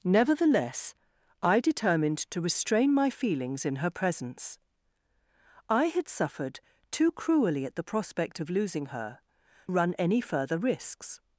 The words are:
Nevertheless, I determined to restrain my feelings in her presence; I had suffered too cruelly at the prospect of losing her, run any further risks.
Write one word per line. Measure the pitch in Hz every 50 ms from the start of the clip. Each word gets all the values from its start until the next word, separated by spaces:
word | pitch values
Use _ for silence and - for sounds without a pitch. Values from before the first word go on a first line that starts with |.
| _
Nevertheless, | 180 185 214 240 277 311 - 339 311 269 180 123 120 - - - - - _ _ _ _ _ _ _ _ _ -
I | 175 190 240
determined | - 320 302 - 226 196 170 160 151 151 156 - - _
to | - 175
restrain | 165 175 - - - - 220 214 262 277 285
my | 277 277 269
feelings | - - - 226 160 135 127 127 135 131 -
in | 147 135
her | 135 156 175
presence; | - - 190 180 165 - 131 123 123 - - - - _ _ _ _ _ _ _ _ _ _ _ _ _ _ _ _ _ _ _ - - _ -
I | 214 233 302
had | 339 311 359 320
suffered | - - - 170 147 - - 143 131 - - _ _ _ _ _ _
too | - - 311 339
cruelly | - - - - 330 311 247 180 147 139 135
at | - -
the | - 170
prospect | - - 220 - - - - 170 170 - -
of | 160 151
losing | 180 196 214 190 - 156 143
her, | 127 127 120 110 107 123 - _ _ _ _ _ _ _ _ _ -
run | 180 180 170 175 175 -
any | 175 170 208 240
further | - - - 143 135 135 160
risks. | 165 208 262 190 - - - - _ - - - - _ _ _